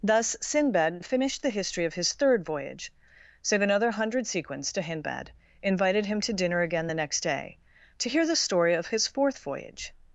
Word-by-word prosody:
Thus 220 +2 +3
Sinbad 175 - +1
finished 265 - -1
the 275 - +1
history 185 -5 -2
of 165 - -3
his 175 -2 +1
third 260 -8 +3
voyage; 160 - -7 0.5
save 210 -1 +3
another 205 +3 +3
hundred 220 +3 -1
sequins 140 - -4
to 195 - -1
Hindbad, 165 -3 -7 0.3
invited 195 +1 +2
him 210 0 -1
to 230 - -1
dinner 175 -3 +1
again 170 -1 -1
the 160 -1 -3
next 155 -2 0
day, - - -3 0.4
to 245 - 0
hear 325 +4 +3
the 330 0 +1
story 175 - +4
of 170 0 -2
his 220 -1 +2
fourth 275 -1 0
voyage. - - -10
200 Hz, 185 wpm, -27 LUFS, 170-245 Hz, 0.5 s, story